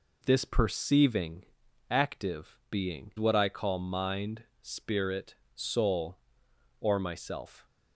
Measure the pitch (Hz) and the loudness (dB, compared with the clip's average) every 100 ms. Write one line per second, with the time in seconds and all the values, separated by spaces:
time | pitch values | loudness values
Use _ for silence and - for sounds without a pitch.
0 | _ _ - 131 - - 110 - - 147 | _ _ 2 2 4 4 4 0 2 4
1 | 139 107 80 82 - _ _ _ _ 123 | 6 2 -4 -10 -18 _ _ _ _ 0
2 | 143 - 98 78 78 - _ 104 92 76 | 0 -2 -6 -6 -10 -20 _ -2 -2 -4
3 | 87 - 110 107 101 - 104 92 90 92 | -10 -2 2 2 0 -2 -2 -2 -2 -4
4 | 95 98 104 113 - _ - - - 101 | -2 -4 -6 -8 -14 _ -14 -12 -4 -2
5 | 95 95 - - _ - - 120 107 90 | 0 -4 -8 -20 _ -12 -4 0 2 0
6 | 82 - _ _ _ _ _ _ 110 101 | -4 -10 _ _ _ _ _ _ 0 0
7 | 92 82 - 80 - - _ _ _ | 0 -6 -8 -10 -10 -20 _ _ _